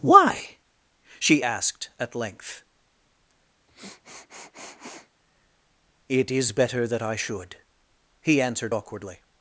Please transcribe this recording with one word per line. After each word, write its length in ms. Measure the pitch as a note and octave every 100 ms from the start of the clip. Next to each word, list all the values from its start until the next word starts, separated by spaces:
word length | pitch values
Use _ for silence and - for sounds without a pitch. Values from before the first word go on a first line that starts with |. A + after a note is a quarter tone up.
"Why?" 560 | D#3+ G4 E4 - - - _ _ _ _ _ -
she 240 | - D3+
asked 480 | B2 G#2+ - - - -
at 160 | A#2+
length. 500 | A#2+ A2 E2 - - _ _ _ _ _ _ _ _ _ _ _ - - - - - - - - - - - - - - _ _ _ _ _ _ _ _ _ _
"It 220 | C3 B2+
is 220 | C3 B2
better 340 | G#2 B2 B2 A#2
that 140 | A2+
I 140 | A2+
should," 420 | G#2+ - G2+ F#2 - _ _ _ _ _ _
he 180 | - D3
answered 360 | B2+ A2+ A2+
awkwardly. 480 | A2 - G#2 G2+ F2 _ _